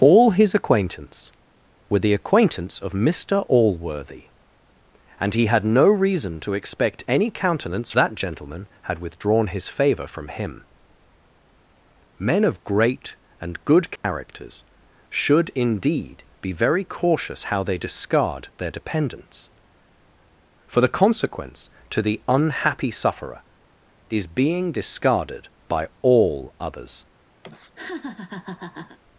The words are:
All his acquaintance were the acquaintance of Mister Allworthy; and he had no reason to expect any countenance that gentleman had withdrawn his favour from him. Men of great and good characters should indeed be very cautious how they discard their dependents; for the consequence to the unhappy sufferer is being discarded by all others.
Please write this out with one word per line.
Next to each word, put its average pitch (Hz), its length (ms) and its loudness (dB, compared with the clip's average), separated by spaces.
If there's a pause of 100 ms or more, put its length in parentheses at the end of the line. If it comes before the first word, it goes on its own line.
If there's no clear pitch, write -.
All 202 300 8
his 196 240 4
acquaintance - 760 -2 (560)
were 101 120 2
the 104 160 4
acquaintance 175 640 2
of 98 120 -8
Mister 156 500 0
Allworthy; 82 880 0 (920)
and 101 160 -2
he 117 100 2
had 107 180 2
no 117 220 6
reason 185 540 2
to 98 160 -4
expect - 520 -4
any 180 220 2
countenance 120 640 -4
that 123 240 0
gentleman 85 540 -8 (140)
had 85 140 -4
withdrawn 104 500 0
his 92 200 -6
favour 123 400 0
from 76 220 -12
him. 76 340 -8 (1500)
Men 156 280 2
of 104 180 -2
great 113 540 0 (240)
and 85 240 -8
good 160 240 4
characters - 720 -8 (460)
should 156 400 2
indeed 120 760 -2 (160)
be 92 140 -4
very 139 320 0
cautious - 680 -2
how 98 120 0
they 92 140 -2
discard 87 800 -2
their 87 160 -6
dependents; - 760 -6 (1160)
for - 140 2
the 123 160 2
consequence - 760 0 (200)
to - 120 -2
the 107 240 0
unhappy 139 680 0
sufferer - 500 -4 (680)
is 104 200 -2
being 160 440 0
discarded - 760 -2 (180)
by 80 200 -2 (140)
all 87 560 4
others. - 460 -8 (2250)